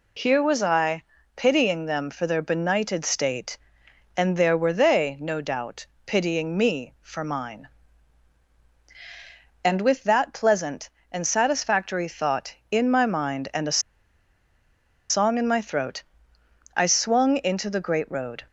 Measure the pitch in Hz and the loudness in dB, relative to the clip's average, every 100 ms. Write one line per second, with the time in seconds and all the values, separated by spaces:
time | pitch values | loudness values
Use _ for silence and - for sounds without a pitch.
0 | _ - 254 277 294 277 190 165 160 160 | _ -4 2 4 4 2 2 2 2 -2
1 | _ _ _ - 254 294 226 165 156 147 | _ _ _ 0 2 4 2 0 -2 -4
2 | 143 - 170 165 156 165 175 202 214 180 | -4 -4 -2 -2 0 -2 0 0 0 -4
3 | 156 - 139 127 - - _ _ _ _ | -4 -2 -2 -2 -10 -16 _ _ _ _
4 | _ - 185 175 170 165 165 175 311 240 | _ 0 0 4 4 4 0 2 4 4
5 | 147 139 151 156 151 131 117 - - _ | 0 -4 -6 -4 -4 -6 -6 -12 -20 _
6 | - 202 175 165 160 175 233 147 120 _ | -4 -2 0 -2 -2 0 0 0 -8 _
7 | - - 151 143 120 110 - _ _ _ | -14 -10 -6 -6 -8 -14 -20 _ _ _
8 | _ _ _ _ _ _ _ _ _ - | _ _ _ _ _ _ _ _ _ -20
9 | - - - - _ _ 180 185 220 262 | -20 -20 -20 -20 _ _ 0 2 2 2
10 | 202 226 - - 220 202 156 143 - _ | 2 2 2 0 2 2 0 -8 -14 _
11 | _ 180 170 220 247 285 - 196 190 185 | _ -6 -2 2 2 0 0 -2 0 -6
12 | 170 - 151 135 - - _ 220 247 254 | -6 -2 0 0 -4 -20 _ 0 2 2
13 | 240 165 143 135 135 160 151 - - _ | 2 0 -2 -4 -4 -4 -2 -4 -6 _
14 | _ _ _ _ _ _ _ _ _ _ | _ _ _ _ _ _ _ _ _ _
15 | - 196 208 233 240 233 208 147 131 - | -6 0 2 2 0 0 -2 -4 -4 -8
16 | _ _ _ _ _ _ _ - 175 190 | _ _ _ _ _ _ _ -2 2 0
17 | - 233 269 277 185 190 208 196 175 160 | 2 2 4 2 0 -2 -2 -4 0 -2
18 | - 135 127 117 - | -2 -6 -6 -10 -14